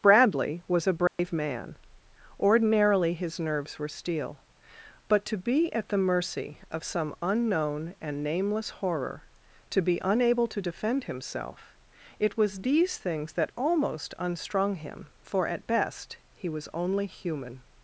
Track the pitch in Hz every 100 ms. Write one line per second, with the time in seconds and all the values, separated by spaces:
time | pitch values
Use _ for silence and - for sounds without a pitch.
0 | 208 214 247 151 127 175 - 175 190 170
1 | 180 - 175 160 151 120 - 151 - -
2 | _ - - - 196 226 220 214 208 196
3 | 170 165 170 - 160 151 143 - 151 -
4 | - 160 131 147 _ _ - - - -
5 | _ 208 - 196 233 277 330 226 - 196
6 | 190 180 175 - - 147 - 160 - 180
7 | 156 - 175 220 233 175 151 147 160 -
8 | 156 143 147 170 202 208 214 - 190 160
9 | 127 - - - - - - 196 170 175
10 | 185 220 240 240 233 208 175 - 214 269
11 | - 127 - - 117 - - - - -
12 | - - 208 226 208 196 233 302 359 -
13 | 185 160 156 - 156 - 285 339 170 151
14 | - - 180 175 - 196 202 185 151 -
15 | 160 - - 190 175 170 - 226 139 -
16 | - - _ - 175 156 147 165 180 196
17 | 202 - 175 151 123 127 - -